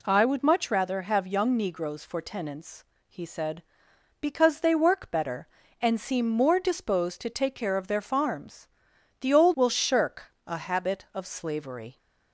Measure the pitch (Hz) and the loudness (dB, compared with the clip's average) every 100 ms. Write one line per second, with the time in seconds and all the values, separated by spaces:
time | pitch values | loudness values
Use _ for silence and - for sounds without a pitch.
0 | - 196 240 277 285 359 - 196 185 190 | 2 2 4 2 2 2 0 -2 -2 -4
1 | 180 214 185 196 233 240 196 165 156 151 | 0 -2 0 -2 0 0 -2 -4 -6 -6
2 | - 170 - 202 151 143 - - _ _ | -8 -8 -8 -8 -8 -10 -14 -20 _ _
3 | _ - 170 - 156 165 _ _ _ _ | _ -12 -12 -6 -6 -6 _ _ _ _
4 | _ _ 294 - 320 285 330 320 330 381 | _ _ -8 4 4 4 2 4 4 2
5 | - 160 151 123 - _ _ _ 233 226 | -2 -4 -2 -6 -10 _ _ _ 0 0
6 | - 254 233 226 277 370 370 339 - 185 | -2 0 0 2 4 4 0 -4 0 0
7 | 175 - 233 - 269 262 214 190 190 208 | 0 -4 -10 -4 -4 -2 -2 -2 -2 -4
8 | 196 269 294 151 - - - _ _ _ | -2 -2 -2 -4 -10 -20 -20 _ _ _
9 | _ _ 262 285 349 311 247 - - 247 | _ _ 4 6 6 4 0 0 0 2
10 | 156 - - _ - 165 151 185 185 196 | 0 -4 -20 _ -12 -10 -4 -2 -2 -6
11 | - 190 185 - 165 151 147 123 113 _ | -6 -12 -10 -10 -6 -6 -8 -12 -14 _
12 | _ _ _ | _ _ _